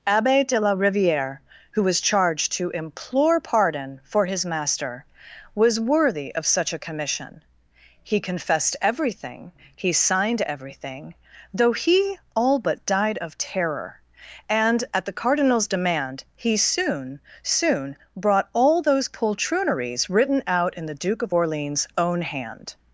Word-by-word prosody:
Abbe 260 +7 +4
de 255 -3 +1
La 205 -1 +2
Riviere, 175 -9 +1 0.3
who 215 - +1
was 185 -2 +2
charged 180 -7 +2
to 180 -1 -2
implore 265 - 0
pardon 145 - -1
for 205 +9 +1
his 185 -1 -1
master, 145 -6 -3 0.5
was 225 +1 +3
worthy 250 - +1
of 160 -1 -3
such 175 -2 +3
a 165 - -6
commission: 150 -3 -6 0.6
he 210 - -1
confessed 170 -5 0
everything, 235 - -3 0.2
he 185 -2 -1
signed 200 +7 +3
everything, 135 -1 -8 0.4
though 235 +4 +3
he 380 +9 +2 0.2
"all 255 +5 +3
but 240 - -3
died 205 +2 +1
of 165 -2 -9
terror," 165 -6 -4 0.5
and, 225 +2 +2
at 190 -1 -1
the 200 - -7
cardinal's 250 -1 +2
demand, 165 -9 -2
he 230 -2 0
soon 145 - 0 0.2
soon 200 - +1 0.2
brought 195 0 +2
all 295 +8 +4
those 275 -5 +2
poltrooneries 210 - -1
written 270 +8 +3
out 180 0 +1
in 160 - -8
the 150 -2 -9
Duke 200 +10 -2
of 190 -7 -2
Orleans' 150 -4 0
own 175 0 +1
hand. 135 -9 -8
190 Hz, 140 wpm, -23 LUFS, 155-235 Hz, 0.6 s, Abbe